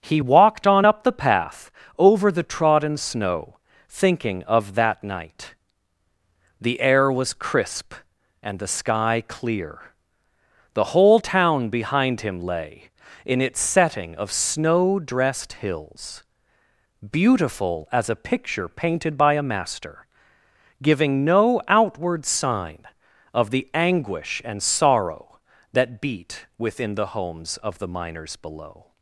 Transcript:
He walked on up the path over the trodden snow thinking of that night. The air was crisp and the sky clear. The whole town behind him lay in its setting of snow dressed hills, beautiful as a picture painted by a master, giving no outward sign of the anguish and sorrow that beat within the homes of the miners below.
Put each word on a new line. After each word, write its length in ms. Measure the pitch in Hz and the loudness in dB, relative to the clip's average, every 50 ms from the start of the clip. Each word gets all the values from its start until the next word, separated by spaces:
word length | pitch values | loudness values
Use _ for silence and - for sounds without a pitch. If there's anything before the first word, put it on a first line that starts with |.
He 180 | - - 156 | -2 0 0
walked 500 | 156 143 123 135 170 202 214 208 - - | 0 2 6 8 8 8 6 4 2 2
on 200 | 202 196 196 196 | 4 4 6 6
up 200 | 208 214 - - | 4 4 4 0
the 80 | 254 | -2
path 600 | 240 - 139 135 107 92 82 - - - - - _ - - - _ - | -2 2 2 2 4 2 2 -4 -12 -18 -20 -20 _ -20 -20 -16 _ 6
over 320 | 170 196 220 196 202 208 | 6 6 6 6 2 0
the 140 | 160 175 165 | 0 0 -6
trodden 540 | - - - 165 156 151 151 147 151 151 143 | -6 -4 0 2 4 4 4 2 0 -4 -6
snow 580 | - - - 117 104 92 90 80 - - - _ _ _ _ _ _ _ | -8 -6 -4 -2 -2 -2 -2 -4 -6 -12 -20 _ _ _ _ _ _ _
thinking 540 | - - - 185 180 - - 113 95 92 87 | -4 0 2 2 2 0 -2 -6 -6 -6 -2
of 300 | - 110 117 101 98 95 | 0 0 0 0 0 -2
that 280 | 117 113 110 104 _ | 0 0 0 0 _
night. 520 | - 101 98 87 82 80 _ - - - - _ _ _ _ _ _ _ _ _ _ _ _ _ _ _ _ _ _ _ _ _ | -8 -8 -8 -8 -10 -14 _ -20 -20 -20 -20 _ _ _ _ _ _ _ _ _ _ _ _ _ _ _ _ _ _ _ _ _
The 200 | 107 120 123 - | -6 -6 -2 0
air 300 | - 135 131 135 135 135 | 2 2 4 4 4 2
was 220 | 131 127 131 - | 0 -2 -4 -6
crisp 640 | - - - - - 131 98 - - - - _ - - _ _ _ _ _ _ _ _ | -6 -8 -8 -2 0 0 -2 -2 -8 -14 -14 _ -20 -20 _ _ _ _ _ _ _ _
and 180 | - 104 101 92 | -12 -12 -10 -8
the 80 | 101 92 | -8 -8
sky 560 | - - - - 113 110 110 113 113 113 113 | -8 -6 -2 -2 0 0 2 0 0 -2 -4
clear. 680 | - - - - 120 113 101 85 76 73 - - - _ _ _ _ _ _ _ _ _ _ _ _ _ _ _ _ _ | -8 -14 -8 -4 -4 -4 -4 -6 -8 -12 -18 -20 -20 _ _ _ _ _ _ _ _ _ _ _ _ _ _ _ _ _
The 180 | 110 107 - | -2 -2 2
whole 280 | - 175 190 208 220 | 4 6 8 8 6
town 520 | 226 - - - 185 180 170 156 139 120 107 | 6 4 0 0 2 2 2 2 0 -2 -2
behind 520 | 107 120 107 - 139 139 131 131 123 104 | -4 -4 -4 -2 -2 0 0 0 -2 -4
him 200 | - 107 92 87 | -4 -6 -6 -6
lay 480 | 87 90 87 82 80 76 - - - _ _ _ _ - - - _ | -6 -6 -6 -6 -6 -10 -16 -20 -20 _ _ _ _ -20 -20 -16 _
in 140 | - 127 127 | -2 -2 0
its 200 | 131 127 - - | -2 -2 -4 -4
setting 560 | - - - 190 175 160 - 107 87 82 82 | -6 2 4 4 4 4 2 -6 -10 -10 -8
of 180 | 78 104 101 - | -8 -8 -6 -4
snow 680 | - - - - 156 156 160 165 175 185 185 196 196 | -4 -4 -4 -2 0 0 2 2 2 2 0 0 -2
dressed 540 | 156 131 123 127 131 135 131 - - - - | -4 -4 -2 0 0 0 -2 -4 -12 -14 -14
hills, 720 | - - 101 87 78 76 - - - - - - - _ _ _ _ _ _ _ _ _ _ _ _ _ _ _ _ - 107 | -8 -6 -6 -6 -6 -8 -14 -20 -20 -18 -18 -18 -20 _ _ _ _ _ _ _ _ _ _ _ _ _ _ _ _ -14 -6
beautiful 760 | - 156 185 240 262 208 170 123 - - 104 90 85 80 76 _ | -2 2 4 4 4 4 2 -2 -2 -4 -4 -4 -4 -6 -6 _
as 180 | - 123 113 - | -2 -2 0 0
a 160 | 110 _ - | -4 _ -2
picture 420 | - 247 254 - - - - 90 | -4 -4 -4 -4 -8 -8 -6 -8
painted 500 | 82 _ - - 170 165 165 - 160 151 | -8 _ -4 -4 -2 -2 -2 -4 -6 0
by 180 | 139 147 147 147 | 4 4 4 4
a 80 | 147 143 | 2 -2
master, 640 | 131 110 98 85 - - - - 85 - - - _ _ _ _ _ _ _ _ _ _ _ _ _ _ _ | -2 -4 -4 -6 -8 -12 -12 -14 -16 -18 -20 -20 _ _ _ _ _ _ _ _ _ _ _ _ _ _ _
giving 420 | 131 151 151 131 156 143 139 135 139 | 2 2 2 4 2 0 2 0 2
no 380 | 156 175 196 214 240 247 220 - | 4 4 4 4 4 2 -2 0
outward 580 | - 196 220 226 190 - 143 160 175 175 165 139 | 2 4 4 4 2 -2 -6 -4 -4 -4 -4 -4
sign 540 | - - - - 135 117 101 90 80 78 - _ - _ _ _ _ _ _ _ _ - | -6 -4 -2 -2 -2 -2 -2 -4 -8 -12 -18 _ -20 _ _ _ _ _ _ _ _ -2
of 180 | 117 117 104 | -2 0 0
the 180 | 123 131 131 _ - | 0 -4 -4 _ -4
anguish 680 | 156 170 180 185 175 127 107 92 78 - - - - - | -2 0 0 0 0 -2 -4 -8 -8 -8 -10 -10 -10 -8
and 200 | 120 104 101 - | -10 -8 -6 -4
sorrow 760 | - - - 160 143 131 113 95 85 78 - - _ _ _ _ _ _ _ _ _ - | -4 0 2 4 4 4 4 2 -2 -6 -10 -18 _ _ _ _ _ _ _ _ _ 0
that 280 | 127 127 117 120 107 | 0 0 0 -4 -8
beat 460 | - 143 117 87 85 - - - - _ _ | -8 -8 -8 -8 -12 -16 -18 -18 -18 _ _
within 380 | - 117 110 - - 123 104 104 | -6 -6 -6 -4 -4 -6 -4 -2
the 120 | 101 104 | -4 -4
homes 500 | 95 - 110 92 87 82 80 80 - - | -4 -4 -6 -6 -6 -8 -12 -12 -12 -12
of 220 | - - 107 92 - | -8 -8 -10 -8 -8
the 80 | 101 | -10
miners 500 | 87 90 90 85 85 82 80 80 78 - | -8 -8 -8 -10 -10 -10 -12 -14 -14 -16
below. 500 | _ - 80 78 78 78 76 - 85 90 _ _ _ | _ -14 -14 -14 -14 -16 -18 -20 -20 _ _ _ _